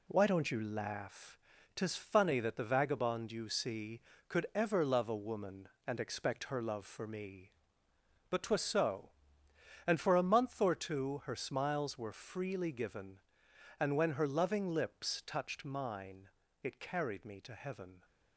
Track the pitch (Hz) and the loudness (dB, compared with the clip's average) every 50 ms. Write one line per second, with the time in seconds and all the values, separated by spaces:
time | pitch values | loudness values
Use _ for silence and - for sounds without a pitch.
0 | _ - - 175 202 208 190 170 143 - 139 110 110 104 107 107 104 104 104 101 | _ 2 4 4 6 6 6 2 2 0 0 -2 -2 -2 -2 -2 -2 -2 -4 -6
1 | 101 95 - - - - - _ _ - - - - _ _ - 196 170 - - | -8 -10 -14 -18 -20 -20 -20 _ _ -20 -20 -20 -20 _ _ -2 0 0 0 -4
2 | - - - 214 202 175 143 123 107 113 - - 120 107 131 131 147 131 143 113 | -8 4 6 6 6 6 4 4 2 0 -2 -2 0 2 4 4 4 2 2 2
3 | 123 117 117 113 113 110 113 113 113 107 - - - 127 113 110 107 107 117 117 | 2 0 0 -2 -4 -6 -6 -8 -6 -4 -4 -4 -4 -4 -4 -6 -6 -8 -10 -12
4 | _ - - - _ _ - 175 165 - _ 196 226 208 214 185 156 135 127 123 | _ -20 -20 -20 _ _ -4 -4 -4 -2 _ -2 0 2 2 2 4 4 4 2
5 | 110 110 113 107 101 110 113 107 101 95 95 95 95 - _ _ _ - 123 117 | 2 2 -2 -2 -2 -4 -4 -4 -6 -8 -10 -12 -16 -18 _ _ _ -6 -4 -4
6 | 113 - - - - 131 120 - - - 135 123 113 113 107 104 98 - - - | -4 -6 -8 -2 -2 -2 -2 -2 -6 -4 -4 -2 -2 -2 -2 -4 -6 -12 -10 -10
7 | 113 107 110 107 104 98 95 95 92 _ _ _ _ _ _ _ _ _ _ _ | -8 -8 -6 -8 -8 -10 -12 -16 -20 _ _ _ _ _ _ _ _ _ _ _
8 | _ _ _ _ _ _ - - - - 220 185 - - - 208 156 113 95 98 | _ _ _ _ _ _ -4 -4 0 0 0 0 0 0 2 4 4 4 2 -2
9 | - - _ _ _ _ _ _ _ _ _ _ - - - - - - 170 156 | -8 -18 _ _ _ _ _ _ _ _ _ _ -20 -20 -20 -6 0 0 0 2
10 | - 202 180 180 180 180 202 240 254 247 - - 214 185 160 - - - 160 139 | 6 6 6 6 6 6 6 6 6 4 2 4 4 4 4 2 0 -2 -2 0
11 | 135 135 139 139 - - 120 - - - 139 135 139 147 147 147 147 135 - - | 0 -2 -2 -4 -4 -6 -6 -4 -4 -2 0 0 0 2 2 0 -2 -2 -4 -6
12 | 117 107 98 - - - - 185 185 185 190 185 180 165 135 120 117 101 - 107 | -6 -8 -8 -10 -16 -10 -6 -4 -4 -2 -2 -2 -2 -4 -2 -2 -4 -4 -4 -8
13 | 95 98 95 98 _ _ _ _ _ _ _ - - - - _ 151 143 143 143 | -10 -10 -14 -18 _ _ _ _ _ _ _ -20 -20 -20 -4 _ 0 2 4 4
14 | 160 165 143 127 156 143 135 160 180 180 214 208 196 180 165 160 127 - _ _ | 4 2 2 0 0 2 4 2 2 2 2 -2 0 0 0 0 0 0 _ _
15 | - - - - _ - - 147 127 - - - - 143 135 139 135 120 107 98 | -6 -6 -6 -6 _ -4 -4 -4 -4 -4 -8 -8 -6 -6 -4 -2 -2 -2 -4 -6
16 | 95 95 95 95 95 - _ _ _ _ _ _ - 127 - _ - - - 180 | -8 -10 -14 -16 -20 -20 _ _ _ _ _ _ -6 -6 -6 _ -10 -4 -2 -2
17 | 160 120 101 92 - 101 101 98 - - 113 - - 143 123 - 95 90 95 92 | -2 -2 -4 -6 -8 -12 -12 -12 -12 -14 -14 -10 -8 -10 -8 -8 -12 -14 -16 -20
18 | _ _ _ _ _ _ _ | _ _ _ _ _ _ _